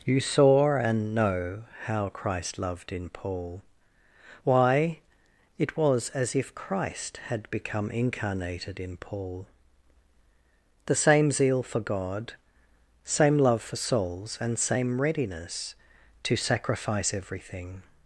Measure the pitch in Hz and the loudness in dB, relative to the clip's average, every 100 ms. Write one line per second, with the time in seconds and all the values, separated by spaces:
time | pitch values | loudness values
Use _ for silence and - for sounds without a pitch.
0 | - 131 - - 139 135 147 139 117 113 | 2 0 2 6 8 8 4 2 2 0
1 | 107 110 104 90 87 101 113 - - 107 | 0 2 2 2 -4 -8 -14 -10 -4 -2
2 | 98 - 107 92 - - 95 87 - 92 | -2 -4 -4 -4 -6 -6 -6 -6 -8 -8
3 | 87 - 98 92 87 92 _ _ _ _ | -8 -8 -6 -6 -8 -12 _ _ _ _
4 | _ _ - - - 127 127 135 165 160 | _ _ -20 -4 2 6 6 4 2 -4
5 | _ _ _ _ _ - 160 - 151 123 | _ _ _ _ _ -4 -4 2 4 4
6 | - 139 123 139 - - - 196 117 - | 0 -4 0 0 -4 -10 -6 -4 -4 -6
7 | - - - 113 - 110 - 107 104 110 | -12 -12 -6 -6 -4 -8 -4 -4 -2 0
8 | 123 - 104 95 87 87 - 95 92 90 | -2 -2 -4 -4 -4 -6 -8 -8 -10 -10
9 | - 101 95 90 95 _ _ _ _ _ | -10 -8 -6 -8 -12 _ _ _ _ _
10 | _ _ _ _ _ _ _ _ - - | _ _ _ _ _ _ _ _ -2 2
11 | - 151 151 131 135 131 120 120 104 101 | 6 6 6 4 2 2 0 -4 -2 -4
12 | 92 101 117 - _ _ _ _ _ _ | -4 -6 -8 -16 _ _ _ _ _ _
13 | - - 147 147 131 113 - 123 - 123 | -8 4 4 6 4 4 -2 -8 -2 0
14 | 90 87 107 - 117 113 - 117 123 123 | 0 -6 -10 -6 -4 -2 0 0 0 0
15 | 147 156 113 85 87 - - - _ - | 0 0 -4 -6 -10 -10 -12 -14 _ -20
16 | - _ - 117 - 120 - 113 - 104 | -20 _ -2 -2 0 -2 0 -4 -2 -2
17 | - 101 92 95 - 95 90 92 - _ | -2 -4 -8 -12 -10 -12 -12 -14 -18 _